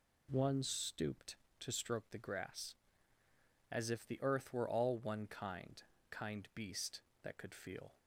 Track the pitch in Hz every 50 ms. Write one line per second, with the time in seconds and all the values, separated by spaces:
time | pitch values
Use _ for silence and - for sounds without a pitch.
0 | _ _ _ _ _ - 135 131 135 139 139 135 131 - - - - - - -
1 | - 143 131 - - - - _ - _ _ _ - - 120 - - - 120 113
2 | - _ - 104 - - 101 92 92 - - - - - - _ _ _ _ _
3 | _ _ _ _ _ _ - _ _ _ _ _ _ _ 110 120 113 113 117 113
4 | - - 120 - - 135 135 135 - - - 123 117 - - 113 120 127 123 113
5 | 120 107 107 107 107 - - - 104 98 92 87 - - - - - _ _ _
6 | _ _ - - 120 107 107 104 95 - _ 113 110 95 98 - - - - -
7 | _ _ _ _ - 98 - - - - - - - 90 92 - 101 98 - _
8 | _